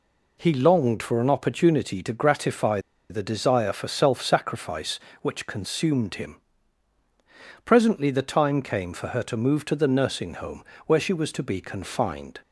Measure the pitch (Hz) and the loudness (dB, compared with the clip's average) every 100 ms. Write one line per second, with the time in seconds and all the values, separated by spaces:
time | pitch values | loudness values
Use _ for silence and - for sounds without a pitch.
0 | _ _ _ _ 175 135 147 180 123 110 | _ _ _ _ 0 4 6 6 2 0
1 | - 117 127 135 143 120 170 151 - 95 | -2 0 2 2 0 2 4 4 0 -6
2 | 104 110 147 139 139 - 117 104 - _ | -6 0 2 2 -2 -2 0 0 -4 _
3 | _ 98 98 110 143 127 104 - - - | _ -8 -4 0 2 2 2 -4 -8 2
4 | 147 120 - 131 - 117 - 80 - - | 2 2 2 2 0 -10 -8 -8 -8 -10
5 | - - 143 - - 110 95 - 165 139 | -14 -8 -6 -6 -10 -8 -8 -2 0 0
6 | 104 - 107 - _ _ _ _ _ _ | -2 -6 -12 -14 _ _ _ _ _ _
7 | _ _ _ - - - - 240 226 190 | _ _ _ -20 -20 -20 4 6 6 2
8 | 143 131 135 165 147 143 139 107 90 - | 0 0 0 2 2 2 0 -4 -4 -8
9 | - 120 - 117 127 147 - 151 147 131 | -6 -6 -4 -2 0 0 -2 0 2 2
10 | 127 - 87 76 85 - - - - 156 | 0 -2 -8 -8 -10 -12 -16 -18 0 0
11 | - 170 151 - 123 95 - 101 87 - | 2 -2 -2 -4 -6 -6 -6 -10 -8 -2
12 | 107 71 71 - _ | -2 -4 -12 -18 _